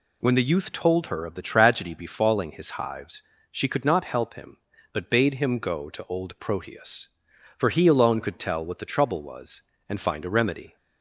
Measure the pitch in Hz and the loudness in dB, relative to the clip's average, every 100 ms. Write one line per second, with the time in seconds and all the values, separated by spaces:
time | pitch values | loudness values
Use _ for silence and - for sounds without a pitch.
0 | _ _ 120 127 127 180 - - 170 170 | _ _ 2 2 4 0 0 -8 -2 -2
1 | - 80 82 87 - 113 113 117 85 82 | -2 -8 -8 -10 0 6 6 6 -8 -10
2 | 85 - 110 110 82 - 78 - 67 69 | -12 0 2 2 -2 -8 -10 -8 -8 -8
3 | - - _ _ _ - 139 135 139 175 | -10 -14 _ _ _ -6 -4 0 2 2
4 | - 123 117 - - - _ _ _ 104 | 0 -2 -2 -8 -18 -20 _ _ _ -8
5 | 87 120 139 131 135 123 95 80 76 - | 0 4 4 2 0 0 -2 -4 -6 -12
6 | 87 92 92 - - 98 - - - - | -6 -6 -6 -8 -4 -4 -4 -16 -14 -14
7 | - _ _ _ - _ 120 156 175 139 | -16 _ _ _ -20 _ 2 6 6 8
8 | 117 113 107 90 - 82 80 90 - - | 6 4 -2 -6 -4 -4 -4 -8 -4 0
9 | 139 87 71 64 64 - _ _ _ 101 | 0 -2 -8 -14 -14 -16 _ _ _ -2
10 | - 76 87 110 110 78 73 _ _ _ | -2 -2 0 2 0 -2 -12 _ _ _